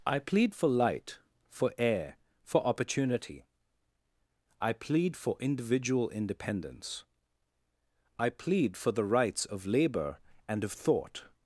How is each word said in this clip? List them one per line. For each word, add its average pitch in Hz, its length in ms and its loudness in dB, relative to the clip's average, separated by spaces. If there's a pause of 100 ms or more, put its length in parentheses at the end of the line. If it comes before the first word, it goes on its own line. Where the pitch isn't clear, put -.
I 131 120 2
plead 202 380 2
for - 120 2
light, 120 520 0 (280)
for - 300 -2
air, 104 400 0 (260)
for - 220 2
opportunity. 123 800 -2 (1120)
I 113 140 0
plead 170 420 0
for - 240 -4
individual 127 720 0
independence. 98 960 -6 (1120)
I 120 120 2
plead 160 460 0
for - 160 0
the 107 120 0
rights 110 420 2
of 95 220 -8
labor 104 500 2 (300)
and 107 160 -2
of 104 80 -4
thought. - 540 0 (200)